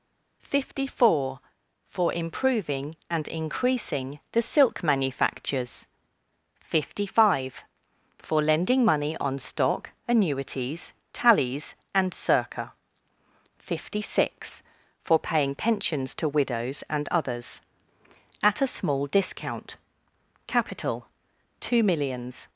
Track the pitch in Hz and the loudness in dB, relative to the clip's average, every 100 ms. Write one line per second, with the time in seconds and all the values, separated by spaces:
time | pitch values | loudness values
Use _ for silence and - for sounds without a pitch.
0 | _ _ _ _ - 285 - - 269 - | _ _ _ _ -2 -2 0 -4 -4 4
1 | 233 156 131 131 _ _ _ _ _ - | 4 4 0 -6 _ _ _ _ _ 0
2 | 175 - 165 - 262 262 165 139 143 165 | 0 0 -4 0 0 2 -2 -4 -4 -10
3 | _ 165 156 160 156 - 247 254 - 139 | _ -4 -2 -4 -4 0 0 0 -2 -4
4 | 131 143 _ 226 - - - - 165 139 | -4 -10 _ -2 0 4 4 2 0 2
5 | 135 - 135 - - 135 123 - - _ | 0 0 -2 -2 -4 -4 -4 -6 -8 _
6 | _ _ _ _ _ _ _ 226 - - | _ _ _ _ _ _ _ -2 -2 -6
7 | 202 - 214 143 131 - - _ _ _ | 0 4 4 2 -4 -12 -20 _ _ _
8 | _ _ - 156 151 156 180 262 226 151 | _ _ 0 2 4 2 4 4 4 4
9 | 147 160 139 139 - - 135 123 - _ | 0 -2 -4 -4 -6 0 0 0 -6 _
10 | - 240 180 135 135 139 123 160 - _ | 0 2 2 0 -4 -4 -4 -4 -8 _
11 | _ - 240 185 127 139 - - _ 196 | _ 2 4 4 2 -4 -8 -16 _ -2
12 | 185 - - 139 117 - 117 _ _ _ | -2 -2 2 2 2 -8 -10 _ _ _
13 | _ _ _ _ _ _ - 165 - 214 | _ _ _ _ _ _ -6 -6 -4 -6
14 | - - - _ - - _ _ _ _ | 0 0 0 _ -10 -10 _ _ _ _
15 | - 160 - 160 139 139 226 220 - 147 | 0 0 2 0 0 0 0 0 0 -2
16 | 131 - 156 147 135 117 120 139 - 151 | -2 -2 0 0 0 -2 -4 -6 -4 -4
17 | 147 175 139 120 - - _ _ _ _ | 0 -2 -2 -4 -6 -10 _ _ _ _
18 | _ - _ - 208 - 269 - 170 139 | _ -20 _ -2 -2 2 -2 0 -2 0
19 | 143 196 190 - 143 117 - - _ _ | 2 0 0 -6 -8 -8 -10 -18 _ _
20 | _ _ _ _ - 240 - - 147 120 | _ _ _ _ -2 -2 -2 -4 -2 -4
21 | - _ _ _ _ _ - 240 208 160 | -8 _ _ _ _ _ 0 2 4 2
22 | 139 127 123 - - | 0 -2 -6 -8 -10